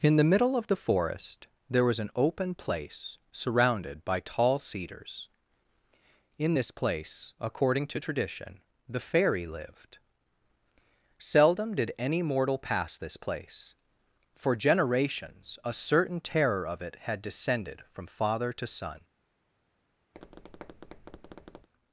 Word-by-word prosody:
In 155 -1 +6
the 150 - +7
middle 245 - +5
of 235 - -2
the 200 -3 0
forest 85 -3 -2 0.2
there 125 0 +4
was 120 -1 +2
an 105 -1 -4
open 170 +7 0
place 75 - -6
surrounded 115 - +1
by 95 -1 -1
tall 125 +8 +2
cedars. 100 -10 -6 1.1
In 160 +2 +2
this 130 -7 +1
place, 75 - -3
according 135 +2 0
to 145 - -5
tradition, - - -5 0.3
the - - -4
fairy 85 -1 +2
lived. 80 +1 -14 1.2
Seldom 175 +9 +5
did 115 - -1
any 140 +9 0
mortal 135 -4 0
pass - - -2
this - - -8
place; - - -8 0.6
for 130 -2 0
generations 125 +5 +1
a 120 - -3
certain 170 +7 +4
terror 135 - +1
of 85 +1 -7
it 85 - -10
had 105 -3 -4
descended 110 0 -2
from - - -13
father 115 +3 -2
to - - -7
son. - - -3
125 Hz, 120 wpm, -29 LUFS, 105-155 Hz, 1.2 s, the